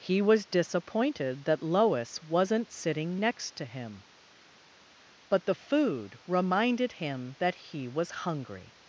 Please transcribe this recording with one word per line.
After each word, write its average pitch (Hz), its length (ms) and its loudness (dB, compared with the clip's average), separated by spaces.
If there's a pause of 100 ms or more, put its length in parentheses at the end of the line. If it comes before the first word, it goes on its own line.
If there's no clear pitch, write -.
He 190 180 2
was 208 280 4
disappointed 170 960 0
that 156 160 2
Lois 165 600 2
wasn't 190 480 2
sitting 165 500 -2
next - 360 -2
to 147 100 -8
him, 113 380 -12 (1200)
but 190 160 2
the 190 100 2
food 160 720 0
reminded 196 760 0
him 131 340 -6
that - 380 -2
he 135 100 -6
was 143 380 -4
hungry. 123 500 -8 (140)